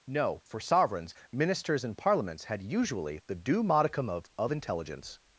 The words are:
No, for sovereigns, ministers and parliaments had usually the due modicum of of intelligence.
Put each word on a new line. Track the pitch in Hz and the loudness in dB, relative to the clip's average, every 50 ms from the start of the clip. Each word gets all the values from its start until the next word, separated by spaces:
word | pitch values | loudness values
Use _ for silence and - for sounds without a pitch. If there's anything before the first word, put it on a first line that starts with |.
| _ | _
No, | - 131 147 139 101 78 - _ | -2 0 2 2 2 0 -2 _
for | - - 110 | -10 -10 -8
sovereigns, | - - 170 180 175 113 101 87 85 - - - - _ | 2 4 6 6 6 4 2 -4 -6 -8 -14 -18 -16 _
ministers | - 127 151 175 190 - - - 156 131 131 | 0 0 2 2 2 -2 0 0 0 0 0
and | 117 101 | -4 -8
parliaments | - - 196 208 170 110 87 80 - - | 0 2 2 4 4 2 -2 -6 -10 -6
had | - 110 104 95 | -6 -6 -6 -4
usually | 101 156 233 247 180 131 95 78 73 76 78 _ | -2 0 0 0 0 -2 -2 -2 -4 -6 -8 _
the | - 101 | -6 -8
due | 87 87 127 156 226 | -4 0 0 2 2
modicum | 233 190 156 151 151 151 - 147 131 104 | 4 4 4 4 4 4 0 -2 -2 -2
of | 87 87 - - _ | -4 -6 -6 -8 _
of | - 110 123 | -4 -2 -2
intelligence. | 151 151 - - 92 82 80 78 73 67 67 - - - _ _ _ | -2 -4 -2 -4 -4 -4 -4 -6 -10 -10 -12 -16 -18 -18 _ _ _